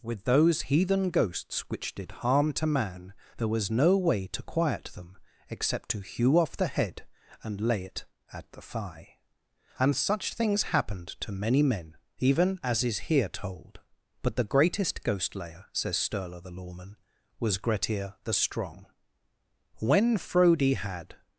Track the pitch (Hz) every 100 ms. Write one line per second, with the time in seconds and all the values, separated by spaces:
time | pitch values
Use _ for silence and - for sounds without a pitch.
0 | 113 113 - 135 165 165 - 147 185 196
1 | 185 156 104 - - - - - - -
2 | 87 - 120 139 151 - 160 147 104 90
3 | 92 - - - 110 113 101 113 156 196
4 | 180 107 95 - - - 165 98 - -
5 | 87 95 - _ _ 113 - 123 - 104
6 | - - 120 160 165 - 175 - 101 -
7 | - - _ - 113 101 113 107 92 -
8 | - _ _ 87 - - - 117 98 82
9 | 80 _ _ _ _ _ _ - 131 139
10 | - 208 - - 226 208 - - - 95
11 | 85 - - 95 107 135 147 101 80 -
12 | _ - 131 139 185 190 127 117 123 110
13 | - 156 98 - 98 92 - - _ _
14 | _ _ - - - 135 170 - 190 -
15 | - 101 - 98 85 82 - - 101 87
16 | - 101 90 87 90 90 90 90 95 104
17 | _ _ _ _ 113 98 117 107 - 104
18 | 98 - - 107 - 117 90 85 95 _
19 | _ _ _ _ _ _ _ - 113 165
20 | 233 226 - 180 180 160 135 120 101 90
21 | 82 - _